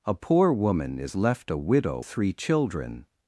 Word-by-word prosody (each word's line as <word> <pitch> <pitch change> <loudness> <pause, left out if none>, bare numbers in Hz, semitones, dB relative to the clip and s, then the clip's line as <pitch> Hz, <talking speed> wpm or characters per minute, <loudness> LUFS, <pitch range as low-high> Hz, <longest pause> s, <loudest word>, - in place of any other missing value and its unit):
"A 105 - -1
poor 170 - +4
woman 95 - -1
is 70 +5 -9
left 120 +5 -1
a 80 - -2
widow 75 - +1
three 95 +10 -3
children. 95 - -2
100 Hz, 165 wpm, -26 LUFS, -, -, poor